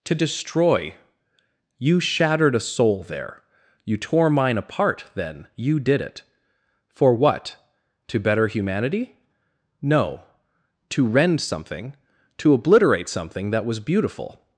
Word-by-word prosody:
"To 170 Hz, -, -1 dB
destroy. 165 Hz, +1 st, 0 dB, 0.8 s
You 165 Hz, +8 st, +2 dB
shattered 155 Hz, -4 st, +2 dB
a -, -, +2 dB
soul 110 Hz, -3 st, 0 dB
there. -, -, -11 dB, 0.4 s
You 110 Hz, 0 st, -2 dB
tore 160 Hz, +9 st, +2 dB
mine 130 Hz, -5 st, +2 dB
apart 100 Hz, -, -2 dB
then 80 Hz, -1 st, -8 dB
you 150 Hz, +7 st, -1 dB
did 135 Hz, 0 st, +1 dB
it. -, -, -11 dB, 0.7 s
For 130 Hz, -4 st, +3 dB
what? 150 Hz, +5 st, +1 dB, 0.5 s
To -, -, -2 dB
better 110 Hz, +1 st, +2 dB
humanity? 110 Hz, -, -4 dB, 0.6 s
No; -, -, 0 dB, 0.7 s
to 135 Hz, -5 st, +1 dB
rend 145 Hz, +6 st, +3 dB
something, 110 Hz, -, -7 dB, 0.4 s
to 155 Hz, -2 st, +5 dB
obliterate 125 Hz, -5 st, +5 dB
something 100 Hz, +2 st, -6 dB
that 110 Hz, -1 st, -1 dB
was 115 Hz, -2 st, -4 dB
beautiful. 175 Hz, -, -3 dB
130 Hz, 125 wpm, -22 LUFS, 110-155 Hz, 0.8 s, to